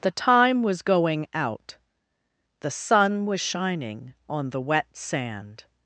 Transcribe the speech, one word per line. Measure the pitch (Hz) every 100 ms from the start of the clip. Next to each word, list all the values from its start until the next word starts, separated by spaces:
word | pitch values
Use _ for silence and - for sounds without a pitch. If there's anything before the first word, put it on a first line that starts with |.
The | 190
time | - - 247 247 254
was | 226 180
going | - 185 170 156 151
out, | 160 131 110 - - _ _ _ _ _ _ _ _
the | 147
sun | - - 214 202 208 202
was | 190
shining | - 180 185 175 117 107 123 _ -
on | 151 135
the | 131
wet | 131 156 -
sand. | - - 147 123 104 101 110 _ _